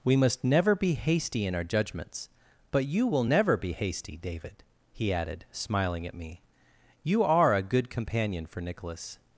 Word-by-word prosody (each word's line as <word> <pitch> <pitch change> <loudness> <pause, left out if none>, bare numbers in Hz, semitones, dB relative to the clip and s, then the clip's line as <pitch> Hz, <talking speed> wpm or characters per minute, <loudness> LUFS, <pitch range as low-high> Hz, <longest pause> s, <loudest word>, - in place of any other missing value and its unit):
We 130 +1 +5
must 130 -1 +3
never 170 +11 +5
be 190 -3 +1
hasty 155 -7 0
in 95 - -2
our 85 -1 -2
judgments. 105 +5 -3 0.4
But 140 -1 +2
you 190 - +1
will 135 - +2
never 165 - +4
be 90 -3 -5
hasty, 90 -4 -5
David," 85 -1 -10 0.3
he 105 -4 -2
added, 85 +2 -4
smiling 90 -5 -2
at 85 - -12
me. 85 0 -13 0.6
"You 210 +8 +3
are 165 - +6
a 100 -1 +2
good 125 +5 0
companion 105 -8 -3
for 85 - -10
Nicholas." 85 -1 -9
110 Hz, 175 wpm, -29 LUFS, 85-145 Hz, 0.6 s, are